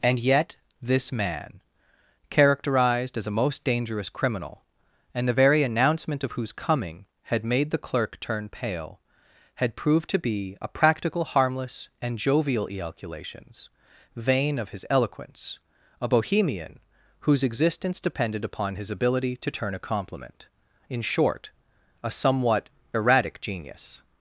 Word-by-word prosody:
And 125 0 +4
yet 135 +6 +3 0.3
this 130 +1 +3
man, 100 - -4 0.7
characterized 130 -4 +4
as 110 - -3
a - - -3
most 120 +7 0
dangerous 115 -6 -1
criminal, - - -4 0.5
and 125 0 -1
the 125 - +3
very 140 +4 +6
announcement 140 +4 +1
of 135 - -3
whose 115 -3 -4
coming 100 - -2 0.2
had 115 -1 -2
made 130 +6 +1
the 160 - +1
clerk 120 -6 -2
turn 105 -2 -4
pale, 90 -10 -7 0.6
had 120 -4 -1
proved 155 +1 +2
to 195 - +2
be 100 - -4
a - - -5
practical, 160 +2 +2
harmless, 130 -3 0
and 120 -1 -3
jovial 135 -2 +2
ealculations, 95 -4 -10 0.5
vain 130 +5 +2
of 110 -5 -4
his - - -7
eloquence, - - -1 0.4
a - - -1
bohemian 125 - +1 0.4
whose 140 -2 +4
existence 165 - +1
depended 115 - -2
upon 100 -3 -4
his 105 +1 -6
ability 125 +4 0
to 125 - -5
turn 100 -4 -4
a - - -8
compliment; 100 -4 -7 0.4
in 120 -2 -4
short, 110 - +1 0.5
a - - -3
somewhat 125 -5 +3 0.2
erratic 120 +3 +4
genius. 90 -8 -9
125 Hz, 135 wpm, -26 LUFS, 110-140 Hz, 0.7 s, very